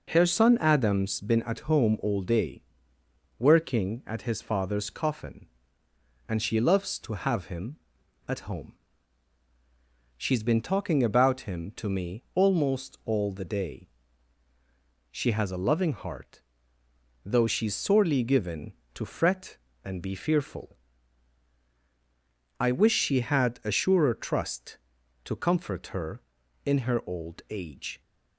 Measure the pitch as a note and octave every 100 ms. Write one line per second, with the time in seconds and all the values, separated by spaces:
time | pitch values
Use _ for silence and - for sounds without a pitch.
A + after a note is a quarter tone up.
0 | - E3 F3 - A#3 A#3+ D#3 D3 A2 G2
1 | F#2+ - G2+ A#2 A#2 A2+ - D#3 A2+ G#2+
2 | G#2 G2+ F2+ A2+ D#2+ - _ _ _ _
3 | _ _ _ _ B2 D#3+ E3 A#2 F#2+ A#2
4 | - A2 - A2 - G2+ F#2+ G#2 - -
5 | D#3 - D2 - - _ _ _ _ _
6 | _ _ - A2 - A2 B2+ G3 - -
7 | - G2+ C#3 A2 - E2+ G#2 D3+ _ _
8 | _ _ - C3 - F2+ - - _ _
9 | _ _ _ _ _ _ _ _ _ _
10 | _ _ - B2+ G#2+ A2+ - G3 - D3+
11 | A#2 A#2 C3 B2+ - F2 E2+ - G#2 F#2+
12 | F2 G2+ _ - G3 F3+ C#3+ C3 - -
13 | - A2 G#2 F#2+ E2+ G2+ F2 C2 - _
14 | _ _ _ _ _ _ _ _ _ _
15 | _ - B2+ G#2+ G2 F#2 G2 D#3+ F3 A#2+
16 | F2+ C2+ - - _ _ _ _ _ _
17 | _ _ G2+ A#2+ A#2 - G#2+ - - G#3
18 | F#3 C#3 A#2+ C3+ F2 D#2+ - - _ -
19 | G#2+ - E3+ F#3+ - - _ _ - F#2+
20 | F#2 F#2+ - D3+ C#3 - - _ _ _
21 | _ _ _ _ _ _ _ _ _ _
22 | _ _ _ _ _ _ B2 B2+ A3 -
23 | - C3 A#2 C#3+ B2 - G#2+ - - F#3+
24 | C#3+ A2+ - C3 F2 - - - _ _
25 | _ _ - A2 - F3+ - F2 - F#2+
26 | D#2+ A2 _ _ _ _ C#3 C#3+ A#2+ A#2+
27 | - F2+ E2 E2 - G#2+ E2+ C2+ - -
28 | _ _ _